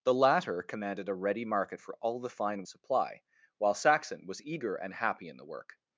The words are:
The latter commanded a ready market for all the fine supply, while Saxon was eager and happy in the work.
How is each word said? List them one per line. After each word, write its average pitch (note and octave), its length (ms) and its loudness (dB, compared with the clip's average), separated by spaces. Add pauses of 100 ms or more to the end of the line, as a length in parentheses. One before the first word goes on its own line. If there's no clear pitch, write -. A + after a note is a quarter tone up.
The B2+ 120 4
latter C3 480 4
commanded G2+ 440 -6
a G2+ 60 -2
ready G2+ 320 0
market G2 340 0
for - 220 -12
all A#2 180 -2
the B2 100 -8
fine G#2 380 -4
supply, F2 540 -2 (380)
while G#2 160 4
Saxon D3+ 500 2
was F#2 160 -8
eager B2+ 380 -6
and F#2 180 -8
happy G#2 320 -2
in C2+ 100 -16
the C2 80 -20
work. C#2+ 340 -14 (180)